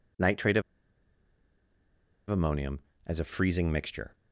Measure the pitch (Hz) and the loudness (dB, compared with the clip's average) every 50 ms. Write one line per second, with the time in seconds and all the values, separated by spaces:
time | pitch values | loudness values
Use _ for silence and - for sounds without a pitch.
0 | _ _ _ - 92 92 104 - - 107 101 107 - _ _ _ _ _ _ _ | _ _ _ 0 2 2 2 2 2 2 2 2 0 _ _ _ _ _ _ _
1 | _ _ _ _ _ _ _ _ _ _ _ _ _ _ _ _ _ _ _ _ | _ _ _ _ _ _ _ _ _ _ _ _ _ _ _ _ _ _ _ _
2 | _ _ _ _ _ - 104 92 82 78 76 73 71 67 69 69 _ _ _ _ | _ _ _ _ _ -2 0 2 2 2 2 0 -2 -4 -6 -8 _ _ _ _
3 | _ - 85 80 80 - - - 95 92 85 92 87 82 78 76 - - - - | _ -6 -4 -4 -4 -6 -2 0 2 2 2 2 0 2 0 -2 -2 -6 -10 -10
4 | 57 - _ _ _ _ | -12 -12 _ _ _ _